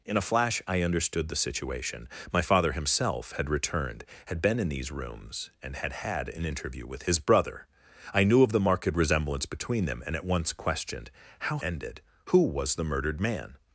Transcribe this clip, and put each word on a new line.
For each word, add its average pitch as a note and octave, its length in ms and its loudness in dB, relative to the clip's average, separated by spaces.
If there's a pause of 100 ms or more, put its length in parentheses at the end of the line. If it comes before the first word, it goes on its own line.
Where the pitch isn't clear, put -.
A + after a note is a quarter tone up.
In G#2 140 -2
a G2 40 4
flash A#2 440 0
I F#2 160 0
understood E2+ 460 0
the D2+ 80 -6
situation; B1 720 -4 (240)
my F2 80 4
father F2 300 4
himself D2 640 -2
had C#2+ 180 -4
returned, C#2 520 -2 (220)
had F2 160 -4
been A2 180 2
in F#2 100 0
these C2 220 -6
rooms, A1+ 600 -10 (100)
and C2+ 140 -8
had - 180 -4
had D#2+ 340 -4
an - 160 -6
interview C2 440 -6
with C2 160 -10
his F2 160 2
brother! - 480 4 (440)
I G2+ 120 4
knew A2+ 180 8
of A#2+ 100 8
the A2 80 4
marked F#2+ 360 4
resemblance D#2 500 2
between A#2 400 -2
them, A#1 220 -6
and D#2+ 80 -4
at D#2 100 -6
once F2+ 280 0
questioned, - 580 -4 (260)
How - 220 -4
ended? - 460 -6 (240)
Who F#3 160 6
was C#2+ 340 0
the E2 80 -2
murdered D2+ 360 -2
man? F2 360 -4 (180)